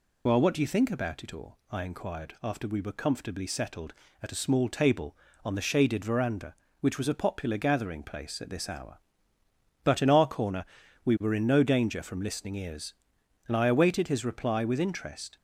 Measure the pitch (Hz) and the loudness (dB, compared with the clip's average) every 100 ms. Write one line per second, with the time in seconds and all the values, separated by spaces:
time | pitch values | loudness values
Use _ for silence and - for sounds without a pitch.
0 | _ _ 123 120 175 160 143 196 254 180 | _ _ 2 4 4 2 -2 2 0 0
1 | 87 80 - 82 - - _ 101 90 90 | -4 -6 -12 -12 -14 -20 _ -6 -6 -8
2 | 101 82 80 - 117 - 107 104 98 - | -8 -8 -10 -8 -6 -6 -4 -4 -4 -2
3 | 156 127 - 95 92 - 110 - 80 - | -2 -2 -4 -8 -6 -4 -6 -6 -12 -14
4 | _ _ 107 - - 131 120 - 147 110 | _ _ -10 -6 2 2 2 2 2 4
5 | 73 _ _ _ 107 98 - 147 139 110 | -2 _ _ _ -4 -4 0 4 4 2
6 | 104 117 123 104 82 - _ _ 139 - | 0 0 0 -4 -8 -16 _ _ -2 0
7 | 135 147 196 - 123 107 143 143 101 80 | -2 0 -2 0 -4 0 0 0 -2 -8
8 | 73 73 76 - - 90 - 78 58 - | -10 -12 -10 -10 -10 -8 -8 -8 -12 -18
9 | _ _ _ _ _ _ _ _ - 127 | _ _ _ _ _ _ _ _ 0 2
10 | 135 151 147 - 107 92 - - - _ | 6 6 6 0 -2 -4 -8 -20 -20 _
11 | - 113 110 107 110 139 135 127 113 92 | 0 2 2 2 4 4 6 4 2 -2
12 | - 92 104 - 98 98 90 78 - _ | -6 -6 -4 -6 -8 -6 -8 -8 -12 _
13 | _ _ _ _ - 113 120 123 175 175 | _ _ _ _ -2 2 4 6 4 4
14 | 175 131 123 - 127 110 113 127 190 175 | 0 0 -2 -2 -2 0 0 0 0 -4
15 | - - - - | -12 -14 -16 -16